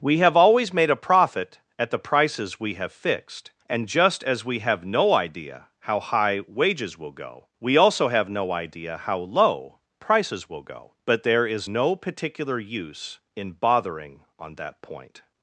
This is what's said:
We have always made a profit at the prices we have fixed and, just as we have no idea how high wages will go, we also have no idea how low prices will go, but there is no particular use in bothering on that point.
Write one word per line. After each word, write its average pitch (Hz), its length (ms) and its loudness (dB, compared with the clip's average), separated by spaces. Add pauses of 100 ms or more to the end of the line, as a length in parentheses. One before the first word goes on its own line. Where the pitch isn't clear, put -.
We 147 140 4
have 170 180 6
always 208 380 6
made 165 160 4
a 143 60 4
profit - 640 2 (180)
at 117 140 -2
the 120 80 -2
prices 143 600 0
we 107 140 -6
have 90 180 -8
fixed - 600 -8 (180)
and, 117 180 -4
just 170 360 2
as 123 200 -2
we 123 140 -6
have 104 260 -2
no 139 300 0
idea 78 540 -4 (140)
how 107 180 -2
high 104 480 -2
wages 123 500 -4
will 76 140 -12
go, 65 340 -18 (140)
we 131 180 0
also 180 300 4
have 113 200 0
no 98 240 -4
idea 82 460 -8
how 95 220 -4
low 90 580 -2 (220)
prices 196 500 -2
will 76 140 -12
go, 62 300 -18 (120)
but 117 160 0
there 117 240 2
is 107 240 -6
no 127 300 -2
particular 147 640 -6
use 98 580 -12 (160)
in 98 160 -8
bothering 82 720 -2 (180)
on 78 160 -14
that 76 260 -12
point. - 420 -18 (200)